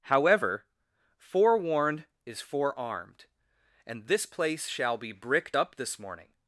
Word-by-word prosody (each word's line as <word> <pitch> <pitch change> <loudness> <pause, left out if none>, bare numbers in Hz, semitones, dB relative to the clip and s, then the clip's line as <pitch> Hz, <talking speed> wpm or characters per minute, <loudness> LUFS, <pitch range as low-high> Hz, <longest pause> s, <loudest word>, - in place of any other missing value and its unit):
However, 140 +10 +4 0.5
forewarned 165 -8 +2 0.2
is 115 -3 -9
forearmed, 140 -5 -5 0.6
and 115 -1 -12
this 215 - +2
place 160 -2 -3
shall 120 -1 -1
be 115 -2 -10
bricked 95 -3 0
up - - +1
this - - -5
morning. - - -14
145 Hz, 120 wpm, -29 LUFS, 120-165 Hz, 0.6 s, However